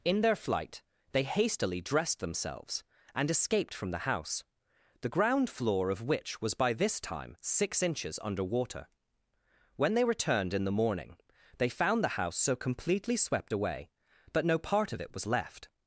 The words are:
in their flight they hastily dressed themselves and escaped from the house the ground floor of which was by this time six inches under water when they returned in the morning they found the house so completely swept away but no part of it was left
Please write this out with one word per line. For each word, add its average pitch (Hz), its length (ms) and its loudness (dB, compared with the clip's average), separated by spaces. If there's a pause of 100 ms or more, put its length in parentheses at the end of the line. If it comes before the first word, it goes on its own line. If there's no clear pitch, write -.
in 196 180 2
their 220 140 4
flight - 460 -4 (300)
they 135 120 2
hastily 135 580 0
dressed 156 380 0
themselves - 640 -6 (300)
and 143 160 0
escaped - 440 0
from 95 180 -4
the 85 80 -2
house 98 440 -4 (580)
the 123 80 -2
ground 240 400 4
floor 95 400 2
of 98 120 -2
which - 400 -4
was 110 120 0
by 127 200 2
this 180 260 0
time 65 420 -8
six - 420 -2
inches 156 380 -2
under 98 220 0
water 101 440 -2 (880)
when 160 180 2
they 233 100 4
returned 120 500 2
in 98 100 0
the 95 80 0
morning 101 460 0 (400)
they 123 120 2
found 202 340 2
the 127 160 0
house 90 180 0
so - 180 2
completely 190 600 -2
swept - 360 -2
away 95 380 -2 (440)
but 156 120 2
no 165 140 4
part 208 340 0
of 87 80 -6
it - 140 -8
was - 120 -6
left 107 420 -2 (180)